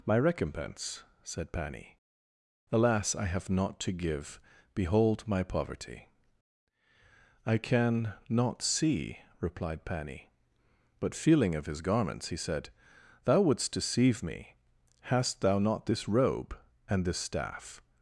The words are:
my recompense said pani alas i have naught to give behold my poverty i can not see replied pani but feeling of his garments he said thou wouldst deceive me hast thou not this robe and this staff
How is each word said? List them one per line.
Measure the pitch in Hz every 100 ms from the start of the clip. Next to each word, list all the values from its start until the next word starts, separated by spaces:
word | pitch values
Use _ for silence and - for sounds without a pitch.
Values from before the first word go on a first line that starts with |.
my | - 110
recompense | 156 175 82 76 58 - - - - _
said | - - 82
pani | 90 73 60 - _ _ _ _ _ _ _ _
alas | 113 120 107 95
i | -
have | 101 90 -
naught | 92 98 -
to | -
give | 87 85 73 71 - - - _
behold | - 85 107 113 107 -
my | 95
poverty | 92 85 65 - - 60 - _ _ _ _ _ _ _ _ _ - - _ _
i | - 113
can | - 120 120 117 110 - -
not | 117 123 -
see | - - 160 107 57 - - _
replied | 87 - 87 80
pani | - 87 73 65 - _ _ _ _ _ _ _
but | -
feeling | - - 160 101
of | 78 78
his | 76
garments | 85 113 90 53 -
he | 87
said | - 73 - _ - - - _
thou | - 156
wouldst | 185 113 -
deceive | 92 - - 127 110
me | 85 53 - _ _ _ _ _
hast | - 123 123 -
thou | 95 101
not | 104 107 -
this | 110 -
robe | 107 123 60 - - _ _ -
and | 98
this | 90 85
staff | - 82 52 - - - _ _